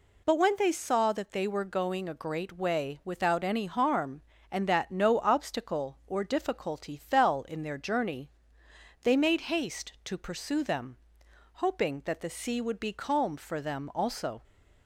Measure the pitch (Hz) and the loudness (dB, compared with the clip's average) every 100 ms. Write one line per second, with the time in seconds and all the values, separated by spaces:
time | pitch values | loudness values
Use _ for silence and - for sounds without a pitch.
0 | _ - - 320 381 415 392 - - 240 | _ -4 2 6 4 4 2 0 0 2
1 | 220 214 196 196 196 202 196 190 185 185 | 4 0 -4 -2 -2 -2 -2 -2 0 -2
2 | 185 147 160 156 190 175 185 165 139 147 | -4 -6 -4 -4 -6 -2 0 0 -2 -8
3 | 190 175 175 170 180 226 190 233 277 240 | -8 0 2 2 2 -2 -2 0 2 2
4 | 139 143 - _ - 196 190 170 - 185 | -2 -8 -18 _ -6 -2 2 2 2 2
5 | 214 226 196 269 - - - 156 135 143 | 4 4 4 2 0 -8 -4 -4 -4 -10
6 | - 196 202 294 - - 175 151 - 147 | -6 -4 0 -2 -2 -4 -6 -8 -8 -14
7 | - 269 226 139 - 156 151 143 - 233 | 2 4 6 2 -4 -8 -6 -6 -2 -2
8 | 220 131 143 _ _ - - - - _ | -2 -6 -10 _ _ -20 -20 -20 -20 _
9 | 240 269 311 330 - 330 226 - - - | 2 4 4 2 0 -2 -2 -8 -12 -14
10 | - 185 - 175 - 302 294 143 123 123 | -10 -8 -8 -10 -2 -2 0 -2 -4 -16
11 | _ _ - - - - 370 381 170 139 | _ _ -20 -20 -20 -2 -2 2 -2 -2
12 | - 156 170 - - 240 233 220 214 202 | -4 -4 -6 -6 -4 -2 -2 -4 -6 -6
13 | - 294 226 143 - 156 147 139 143 - | -2 0 0 -4 -6 -6 -4 -6 -4 -2
14 | 214 - 147 113 - _ _ - | -2 -2 -6 -6 -16 _ _ -20